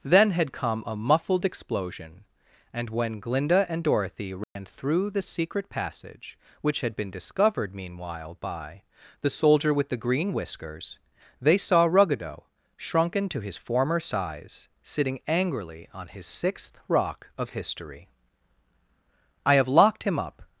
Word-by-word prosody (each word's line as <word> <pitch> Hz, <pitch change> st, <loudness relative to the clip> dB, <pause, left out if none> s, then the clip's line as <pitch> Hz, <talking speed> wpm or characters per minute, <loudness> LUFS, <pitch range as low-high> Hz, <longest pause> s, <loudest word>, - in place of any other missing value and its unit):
Then 200 Hz, +4 st, +7 dB
had 165 Hz, -6 st, 0 dB
come 115 Hz, -5 st, -3 dB
a 110 Hz, -, -5 dB
muffled 160 Hz, -, +2 dB
explosion, 90 Hz, -, -4 dB, 0.5 s
and 120 Hz, -1 st, -4 dB
when 115 Hz, -1 st, -3 dB
Glinda 145 Hz, -, +2 dB
and 165 Hz, 0 st, -3 dB
Dorothy 100 Hz, -, -1 dB
ran 100 Hz, 0 st, -10 dB
through 165 Hz, -, -2 dB
the 200 Hz, -, -1 dB
secret 190 Hz, +3 st, -2 dB
passage, -, -, -8 dB, 0.2 s
which 150 Hz, -1 st, 0 dB
had 120 Hz, -5 st, -3 dB
been 105 Hz, -2 st, -5 dB
discovered 105 Hz, -, +1 dB
meanwhile 90 Hz, -3 st, -10 dB
by 85 Hz, -, -9 dB, 0.4 s
the 145 Hz, -, +2 dB
Soldier 150 Hz, +1 st, +5 dB
with 145 Hz, -1 st, -1 dB
the 125 Hz, -, -2 dB
Green 130 Hz, -, -1 dB
Whiskers, 80 Hz, -, -4 dB, 0.4 s
they 155 Hz, +8 st, +5 dB
saw 170 Hz, -4 st, +5 dB
Ruggedo, 170 Hz, -, +2 dB, 0.3 s
shrunken 170 Hz, +4 st, 0 dB
to 160 Hz, -, -4 dB
his 100 Hz, -3 st, -6 dB
former 130 Hz, -, 0 dB
size, 90 Hz, -, -4 dB
sitting 135 Hz, -3 st, -1 dB
angrily 115 Hz, -, -2 dB
on -, -, -11 dB
his -, -, -11 dB
sixth -, -, 0 dB
rock -, -, 0 dB
of -, -, -5 dB
history. -, -, -6 dB, 1.4 s
"I 140 Hz, -, +7 dB
have 135 Hz, -1 st, +5 dB
locked 200 Hz, +11 st, +6 dB
him -, -, -1 dB
up -, -, -6 dB
135 Hz, 145 wpm, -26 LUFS, 100-170 Hz, 1.4 s, Then